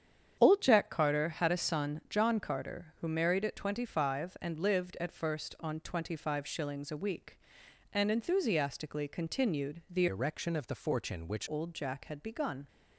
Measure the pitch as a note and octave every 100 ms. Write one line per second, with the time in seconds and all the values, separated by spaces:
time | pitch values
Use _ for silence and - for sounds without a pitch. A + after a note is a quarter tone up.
0 | _ - _ - C4 G4+ - G#3+ - -
1 | D3 D3 D#3+ D#3 E3 F3 - D#3 D3 D3+
2 | _ G#3 A3+ A3+ - C#3 - - D#3 -
3 | E3 D#3+ E3+ F#3+ G3 - G3 G3+ B3 -
4 | C#3+ C3+ F3+ - E3+ D#3 G3 F#3+ F3+ -
5 | E3+ - D#3+ D3+ - - D#3+ D#3 - E3+
6 | D#3+ D#3+ D#3 D3 C#3+ - D3 C#3+ C#3+ D3+
7 | G3+ F3 - - - - - - - G3+
8 | G3+ A3+ - F#4+ C#4+ E3 C#3+ - D3+ D3+
9 | D3 - E3 - B3+ D3 C#3 E3 - F3+
10 | F3+ F#2+ C#3 - E3+ E3 B2+ B2+ - B2+
11 | - F2+ E2 A2 - D3+ E3+ - C#3 C#3
12 | - D3 A3 A#3 C4+ C3+ C#3+ - _